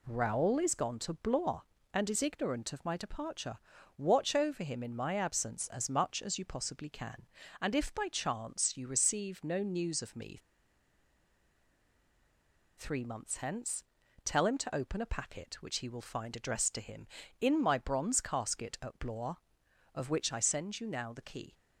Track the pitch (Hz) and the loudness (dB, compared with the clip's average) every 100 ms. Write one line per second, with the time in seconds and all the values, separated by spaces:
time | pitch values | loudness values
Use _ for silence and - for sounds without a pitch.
0 | - 117 117 113 175 269 349 - 120 120 | -4 2 4 4 4 4 2 2 0 -2
1 | - 165 220 262 349 - - _ _ 185 | -4 -2 2 2 2 -2 -8 _ _ 0
2 | 208 214 294 - 220 120 113 139 170 175 | 0 2 0 0 0 0 -4 -6 -4 -4
3 | 208 - 311 - - 110 _ - - - | -4 -4 -6 -4 -8 -8 _ -20 -20 -2
4 | 143 254 - 285 302 277 160 123 120 120 | 6 6 8 4 4 0 -4 -4 -4 -2
5 | 135 202 180 - 113 117 - 123 - 135 | 0 0 0 0 -2 -4 -6 -4 0 2
6 | 175 - 202 - 185 131 - - 151 - | 2 0 -4 -4 -4 -4 -6 -6 -10 -8
7 | 113 - - - - - 190 262 - - | -10 -10 -18 -20 -18 -2 2 2 2 -2
8 | 403 - 160 113 113 - - - 127 131 | -2 0 0 0 -4 0 0 0 -2 4
9 | - 214 202 185 151 180 202 180 170 156 | 4 2 -4 -6 -2 0 2 0 0 -2
10 | 117 117 104 - _ _ _ _ _ _ | -6 -10 -12 -14 _ _ _ _ _ _
11 | _ _ _ _ _ _ _ _ _ _ | _ _ _ _ _ _ _ _ _ _
12 | _ _ _ _ _ _ _ _ - 143 | _ _ _ _ _ _ _ _ -4 -2
13 | 117 113 - - 131 214 240 - _ _ | -2 -8 -8 -4 -4 -4 -4 -6 _ _
14 | _ - - 147 139 175 - 147 127 196 | _ -8 2 6 6 4 0 -2 -2 -2
15 | 226 - - - - - - - 123 120 | -2 -4 -6 -12 -12 -12 -6 -4 -4 -8
16 | - 120 113 117 131 113 - - - 107 | -4 -4 -4 -6 -2 2 2 0 -8 -12
17 | 107 - - _ 254 311 196 135 - 135 | -12 -16 -18 _ 4 6 6 4 2 0
18 | 180 254 - 139 120 - 117 - 127 - | 2 0 2 0 0 -4 -6 -8 -10 -6
19 | 123 113 123 175 _ _ _ _ _ 151 | -6 -4 -4 -6 _ _ _ _ _ -8
20 | 131 156 - 117 - 147 185 202 226 135 | 0 2 2 2 2 2 -4 -6 -4 -4
21 | 117 120 - 139 - _ _ _ | -4 -8 -12 -12 -12 _ _ _